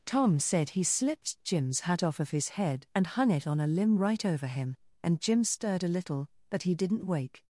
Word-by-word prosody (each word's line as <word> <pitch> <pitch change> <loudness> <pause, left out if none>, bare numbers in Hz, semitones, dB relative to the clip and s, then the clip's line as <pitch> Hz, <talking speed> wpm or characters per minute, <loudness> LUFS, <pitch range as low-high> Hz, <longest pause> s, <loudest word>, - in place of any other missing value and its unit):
Tom 240 - +3
said 155 -1 +2
he 190 -1 0
slipped 270 - 0
Jim's 130 -9 0
hat 175 -1 0
off 165 -4 -1
of 150 -3 -3
his 150 -2 0
head 145 -10 -3
and 190 -1 +4
hung 245 +4 +2
it 150 -3 -1
on 150 0 0
a 150 - 0
limb 205 +7 +3
right 210 +3 +1
over 150 -8 -1
him, 130 0 -5 0.3
and 170 -2 +1
Jim 225 +4 +3
stirred 200 -3 0
a - - +1
little, 160 -5 -3 0.2
but 195 - -3
he 180 -1 +1
didn't 190 +3 -1
wake. 150 -8 -4
180 Hz, 220 wpm, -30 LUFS, 150-205 Hz, 0.3 s, and